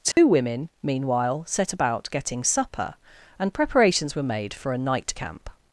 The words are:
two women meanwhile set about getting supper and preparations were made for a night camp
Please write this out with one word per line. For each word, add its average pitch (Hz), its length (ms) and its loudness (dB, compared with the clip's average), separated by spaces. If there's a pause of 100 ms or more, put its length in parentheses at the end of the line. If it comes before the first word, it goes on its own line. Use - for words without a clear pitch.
two - 220 6
women 135 440 2 (120)
meanwhile 131 640 0
set - 280 -2
about 120 360 0
getting 123 360 -6
supper - 500 -2 (420)
and 190 160 -2
preparations 190 600 2
were 147 80 -2
made 107 300 -4
for - 180 -6
a 127 80 -2
night 131 340 -2
camp - 360 -12 (240)